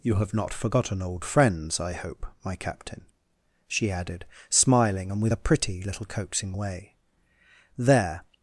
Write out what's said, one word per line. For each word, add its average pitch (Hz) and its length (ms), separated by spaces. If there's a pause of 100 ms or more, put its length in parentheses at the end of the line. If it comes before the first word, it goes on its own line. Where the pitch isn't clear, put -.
"You 113 120
have 101 180
not 107 200
forgotten 104 500
old 90 200
friends, 87 560
I 87 140
hope, - 320 (180)
my 95 120
Captain?" - 500 (640)
she 107 240
added, 90 340 (240)
smiling 101 640
and 101 100
with 110 140
a - 80
pretty 95 420
little 98 240
coaxing 98 520
way. 101 400 (840)
"There 117 460 (180)